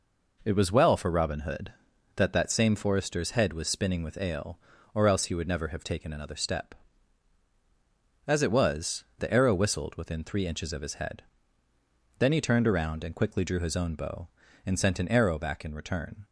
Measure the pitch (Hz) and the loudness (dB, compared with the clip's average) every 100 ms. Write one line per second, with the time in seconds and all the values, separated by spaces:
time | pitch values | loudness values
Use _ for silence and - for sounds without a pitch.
0 | _ _ _ _ 110 98 92 110 160 101 | _ _ _ _ 0 2 4 6 6 4
1 | 92 85 80 73 78 71 - - _ _ | 2 0 0 -2 -6 -8 -10 -16 _ _
2 | _ - 92 90 82 - 110 104 104 98 | _ 0 2 2 0 2 2 2 2 0
3 | - 87 82 123 98 80 - - 95 87 | 0 -4 -2 0 0 0 -6 -2 -2 -2
4 | 80 - 92 76 85 85 _ - _ 107 | -4 -4 -4 -4 -8 -14 _ -20 _ 2
5 | 107 95 - 87 82 87 80 80 - 85 | 4 4 0 -4 -2 -2 -4 -8 -6 -6
6 | 85 76 71 73 - 90 - - _ _ | -6 -10 -10 -8 -4 -6 -6 -20 _ _
7 | _ _ _ _ _ _ _ _ _ _ | _ _ _ _ _ _ _ _ _ _
8 | _ _ - 147 127 117 92 73 85 - | _ _ 0 2 4 4 2 0 -6 -8
9 | _ _ - 113 131 90 104 - 71 - | _ _ 0 4 4 4 0 0 -6 -10
10 | 82 82 78 104 90 82 78 76 73 - | -8 -6 -4 -2 -2 -4 -6 -6 -8 -8
11 | - - _ _ _ _ _ _ _ _ | -8 -10 _ _ _ _ _ _ _ _
12 | _ _ 123 156 - 120 113 90 78 78 | _ _ 2 2 2 4 4 2 0 -4
13 | 82 - 107 - 90 90 82 90 87 78 | -8 -2 0 0 0 0 0 -2 -2 -4
14 | 73 - 87 _ _ - - 90 98 90 | -6 -8 -14 _ _ -12 -4 2 2 2
15 | 87 120 104 78 78 73 - 76 - 90 | 2 2 2 0 -4 -6 -8 -10 -6 -6
16 | - 92 101 | -6 -14 -18